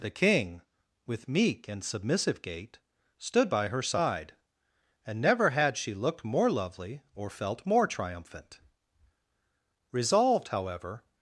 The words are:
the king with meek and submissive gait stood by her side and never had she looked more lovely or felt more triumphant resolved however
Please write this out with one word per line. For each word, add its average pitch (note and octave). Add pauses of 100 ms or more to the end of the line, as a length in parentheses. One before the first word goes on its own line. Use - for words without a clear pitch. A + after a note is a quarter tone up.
the G#2
king G2+ (440)
with A#2
meek D3+
and G2+
submissive A#2
gait F2 (380)
stood A#3
by G#2
her B2
side F2 (680)
and A2
never G3+
had C#3+
she -
looked C3+
more F3
lovely F#2+ (140)
or G2+
felt G#2+
more G#3
triumphant - (1300)
resolved G3+
however F#2+ (180)